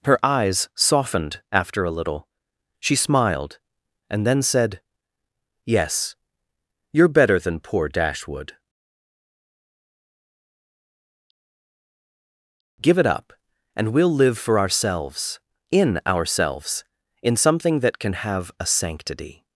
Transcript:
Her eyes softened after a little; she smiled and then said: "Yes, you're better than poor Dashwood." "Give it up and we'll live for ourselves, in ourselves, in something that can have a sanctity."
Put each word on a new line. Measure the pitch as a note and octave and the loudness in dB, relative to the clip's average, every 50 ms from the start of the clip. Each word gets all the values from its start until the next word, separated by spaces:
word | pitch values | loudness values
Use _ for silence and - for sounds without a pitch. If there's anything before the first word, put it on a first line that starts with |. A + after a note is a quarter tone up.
| - | 4
Her | C#3 C3+ - - | 2 2 4 2
eyes | C3+ C#3+ C3 G#2+ G2 F#2+ - - - _ | 0 0 2 2 0 0 0 -4 -6 _
softened | - - - D3+ C#3+ C3 - - F2+ D#2 D2 - - _ _ | -2 2 2 2 2 0 0 -2 -2 -2 -4 -8 -12 _ _
after | - F#2+ F2+ - - G#2 F#2 | 0 0 0 0 -4 -4 -4
a | E2+ | -2
little; | E2 E2 D#2+ E2 D2 D2 - _ _ _ _ _ _ _ _ _ _ _ | -4 -4 -4 -4 -6 -8 -10 _ _ _ _ _ _ _ _ _ _ _
she | - - C#3+ | -2 -2 0
smiled | C3 - - D3 C3+ A#2+ G#2 E2+ C2+ C#2+ D2 - _ _ _ _ _ _ _ _ _ _ _ | 0 2 2 2 2 2 2 0 -2 -6 -10 -12 _ _ _ _ _ _ _ _ _ _ _
and | - G#2 G#2 | -4 0 0
then | A#2 C3+ C#3 | 2 2 2
said: | C3 - - B2+ A#2 G#2+ G2 - _ _ _ _ _ _ _ _ _ _ _ _ _ _ _ _ _ | 0 0 0 0 0 0 -4 -10 _ _ _ _ _ _ _ _ _ _ _ _ _ _ _ _ _
"Yes, | A#2 A2+ G2+ D#2+ D2 - - - - - _ _ _ _ _ _ _ _ _ _ _ _ _ _ _ | 0 0 0 0 0 -4 -6 -6 -8 -10 _ _ _ _ _ _ _ _ _ _ _ _ _ _ _
you're | - D3+ F3 E3+ C#3+ D#3 | 2 4 4 6 6 4
better | C3+ G#2 G2 F2 | 4 6 4 0
than | - F#2 E2 D#2+ | 0 -4 -6 -6
poor | - - - F#2+ D#2 | -8 -4 -2 -2 -2
Dashwood." | D2 - F2+ E2 D#2 C#2 - - - C#2+ C2+ C#2+ - _ _ _ _ _ _ _ _ _ _ _ _ _ _ _ _ _ _ _ _ _ _ _ _ _ _ _ _ _ _ _ _ _ _ _ _ _ _ _ _ _ _ _ _ _ _ _ _ _ _ _ _ _ _ _ _ _ _ _ _ _ _ _ _ _ _ _ _ _ _ _ _ _ _ _ _ _ _ _ _ _ _ _ _ _ _ | -2 0 -2 -2 -2 -2 -6 -10 -10 -12 -12 -12 -16 _ _ _ _ _ _ _ _ _ _ _ _ _ _ _ _ _ _ _ _ _ _ _ _ _ _ _ _ _ _ _ _ _ _ _ _ _ _ _ _ _ _ _ _ _ _ _ _ _ _ _ _ _ _ _ _ _ _ _ _ _ _ _ _ _ _ _ _ _ _ _ _ _ _ _ _ _ _ _ _ _ _ _ _ _ _
"Give | - D3 E3+ | 2 2 4
it | F#3 - | 4 2
up | A2 D#2 - _ _ - _ _ _ _ _ _ _ _ | 0 0 -2 _ _ -20 _ _ _ _ _ _ _ _
and | - A2 A2 | -4 -4 0
we'll | A2+ C#3+ F3 F3 D#3+ | 2 2 2 2 4
live | C3+ C3+ C3 A#2+ - | 4 4 2 2 -2
for | - - A2 | -2 0 2
ourselves, | G#2 G2 F#2 - - - G#2 F2+ E2+ D2 C2+ - - - - - - _ _ _ _ _ _ | 2 2 0 0 -2 -2 -2 -2 -4 -6 -8 -10 -10 -10 -10 -10 -14 _ _ _ _ _ _
in | - F#3+ G3 C3+ F#2 - _ | 0 2 2 2 0 -2 _
ourselves, | - F#2 E2+ E2 - - - F2 D2 C2 D2 - - - - - _ _ _ _ _ _ _ | -2 0 0 0 -2 0 0 0 -2 -2 -8 -8 -8 -8 -8 -10 _ _ _ _ _ _ _
in | - A#2+ A#2+ | -2 0 0
something | - - D#3 D#3+ E3 - E3+ D#3+ C#3+ | 4 4 2 2 2 0 0 0 2
that | A#2+ A#2+ - _ | 0 0 -2 _
can | - G#2 F#2 | -4 -4 -4
have | - - G#2+ G2 F#2 F2 E2+ - _ | -4 -4 -4 -4 -4 -4 -8 -10 _
a | F#2 | -2
sanctity." | - - - - E2+ D#2+ D#2 - - D2 - D2 - - _ _ _ _ | -2 0 0 -2 -4 -6 -8 -10 -12 -10 -10 -12 -16 -16 _ _ _ _